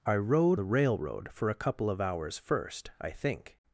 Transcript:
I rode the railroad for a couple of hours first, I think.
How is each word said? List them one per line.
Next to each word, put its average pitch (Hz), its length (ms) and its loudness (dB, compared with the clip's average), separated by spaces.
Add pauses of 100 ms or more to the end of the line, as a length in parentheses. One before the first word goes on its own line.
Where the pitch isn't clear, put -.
I 107 120 2
rode 151 440 4
the 98 80 -2
railroad 95 680 0
for 110 200 -2
a 107 40 -2
couple 110 360 -2
of 95 100 -2
hours 87 380 -4
first, - 600 -4
I 80 100 -6
think. - 480 -6 (160)